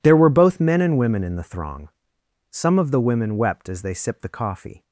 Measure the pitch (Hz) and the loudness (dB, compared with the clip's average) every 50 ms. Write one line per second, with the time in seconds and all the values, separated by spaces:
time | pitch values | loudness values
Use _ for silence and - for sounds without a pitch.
0 | - 156 160 156 160 160 135 170 180 185 180 - 160 160 165 175 180 170 156 131 | 6 6 6 6 6 6 6 6 4 4 4 0 0 0 2 0 0 0 0 0
1 | 120 117 110 101 92 87 87 87 82 _ - 90 80 73 69 73 76 - _ _ | 0 0 0 -2 -4 -4 -6 -8 -10 _ -10 -10 -10 -10 -12 -14 -18 -20 _ _
2 | _ _ _ _ _ _ _ _ _ _ - - - 170 180 190 175 143 139 131 | _ _ _ _ _ _ _ _ _ _ -12 -4 0 0 2 2 0 0 0 0
3 | 117 120 120 117 113 107 107 104 117 104 - _ _ - 92 90 95 95 92 - | 0 0 0 0 -2 -4 -2 -2 -2 -2 -2 _ _ -12 -12 -8 -8 -8 -8 -6
4 | - 123 110 _ - - - - 113 104 95 - _ - - 85 _ _ | -8 -8 -8 _ -12 -14 -8 -6 -6 -6 -6 -8 _ -20 -20 -20 _ _